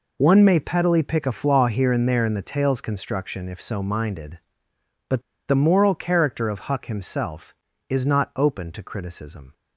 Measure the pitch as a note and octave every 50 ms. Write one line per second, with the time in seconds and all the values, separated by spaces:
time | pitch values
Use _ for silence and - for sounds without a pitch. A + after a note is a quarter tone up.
0 | _ _ _ _ C3 D#3 F#3+ G#3 G#3 G3 F3+ D#3+ - - - F3 E3+ F3 E3+ E3
1 | D#3 - E3 D#3+ - C3 A#2 - - D3 C#3 C3+ B2+ A#2+ G#2 B2+ C3 B2+ B2 A#2+
2 | A#2+ B2+ B2+ A#2+ A#2 A2 G#2+ G2+ F#2 - - C#3+ C#3 C#3+ C3+ - - - G#2+ F#2+
3 | - - A2 F#2+ F#2 - - G2 F2+ F#2 F2+ - - - A2+ G2+ G2 G2 G#2 A2
4 | A2+ A2 G2 D#2+ D2+ D2+ E2 - _ _ _ _ _ _ _ _ _ _ _ _
5 | _ _ C3 A#2+ _ _ _ _ _ - C#3 C3+ C#3+ D#3+ F3+ G3 G#3 G3+ F3+ _
6 | - - F3+ F3 D#3+ C3+ _ - A#2 A2 G#2 G2 - - C#3+ B2+ - - A2 G#2
7 | F#2+ - - D3 A#2+ E2+ D#2 D#2+ - - _ _ _ _ _ _ _ _ C3 C3+
8 | B2+ C#3+ C#3+ C#3+ C#3 _ _ - C#3+ D3+ - - F2 E2+ - - F#2 - - G#2
9 | F2 F2 E2 - D#2 D2 D#2+ D2+ C2+ C2+ _ _ _ _ _